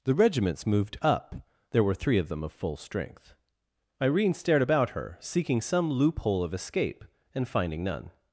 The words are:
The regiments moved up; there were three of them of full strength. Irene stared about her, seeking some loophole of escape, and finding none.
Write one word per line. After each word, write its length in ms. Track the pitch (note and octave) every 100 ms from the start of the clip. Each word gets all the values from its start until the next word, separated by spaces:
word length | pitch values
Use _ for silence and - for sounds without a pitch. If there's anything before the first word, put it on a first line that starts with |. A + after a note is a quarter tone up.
The 120 | -
regiments 500 | C#3 A3+ D3 F#2+ D2
moved 320 | - G#2 G2+ -
up; 460 | D#3 B2+ - - - _ _
there 120 | B2
were 100 | G2
three 240 | F#2 - G#2+
of 100 | D#2+
them 160 | D#2
of 80 | D#2
full 240 | _ F2
strength. 600 | D2 - G2+ B1+ - - _ _ _ _ _ _ _
Irene 320 | C3+ E3 G#3
stared 280 | E3+ - D3+
about 300 | B2+ D3+ A#2+
her, 280 | - A1 F2+
seeking 400 | - F3+ D#3+ A#2+
some 320 | - F3+ E3
loophole 540 | C3 D3 - A2 F#2+
of 100 | E2+
escape, 500 | F2+ - F#3+ A2+ - - _ _
and 140 | C3+ B2
finding 340 | A2 F2 D#2
none. 280 | F#2+ D2 - _ _